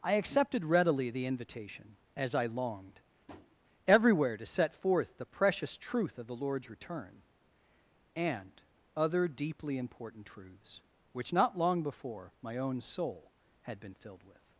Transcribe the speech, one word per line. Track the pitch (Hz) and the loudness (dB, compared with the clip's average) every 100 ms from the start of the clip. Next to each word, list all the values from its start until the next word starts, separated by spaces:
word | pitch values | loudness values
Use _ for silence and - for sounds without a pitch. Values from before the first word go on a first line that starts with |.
I | 170 | 2
accepted | 208 - 277 277 247 | 0 2 2 2 0
readily | 156 170 175 139 123 | 4 4 6 2 -2
the | 127 127 | -2 -2
invitation, | 127 117 120 104 - 107 107 _ - | -4 -6 -10 -12 -14 -18 -20 _ -6
as | 131 | 0
I | 131 120 | 0 0
longed, | 117 123 98 95 - _ _ - - _ _ _ _ - | -2 -4 -6 -14 -20 _ _ -20 -20 _ _ _ _ 6
everywhere | 214 233 180 131 107 | 8 8 4 2 -2
to | 113 | -6
set | - 156 | 0 0
forth | - 190 180 120 - | 0 2 2 0 -8
the | - | -16
precious | - 196 - 143 - | 2 2 2 -6 -8
truth | - 240 170 - | -4 -2 -2 -6
of | 113 | -10
the | |
Lord's | 120 139 135 127 | -6 -4 -4 -6
return, | 107 - 170 92 104 _ _ _ _ _ _ _ _ _ | -16 -10 -10 -10 -18 _ _ _ _ _ _ _ _ _
and | 160 170 113 95 - _ _ _ - | -2 -2 -2 -8 -20 _ _ _ 0
other | 156 175 180 | 2 4 0
deeply | 127 151 156 151 135 | 0 -4 -4 -4 -4
important | 123 - 113 110 101 | -4 -8 -14 -12 -16
truths, | - 92 92 - - _ _ _ | -16 -18 -18 -20 -20 _ _ _
which | 123 - | -8 0
not | 175 226 185 | 2 2 4
long | 170 175 | 2 2
before | 151 - 135 104 90 _ | -2 -6 -10 -10 -14 _
my | 117 120 | -8 -4
own | 135 127 | -4 -4
soul | - - 156 90 - _ _ _ | -6 -4 -4 -6 -18 _ _ _
had | - 104 | -12 -12
been | 101 | -12
filled | 95 110 95 | -16 -18 -18
with. | 95 - _ | -20 -20 _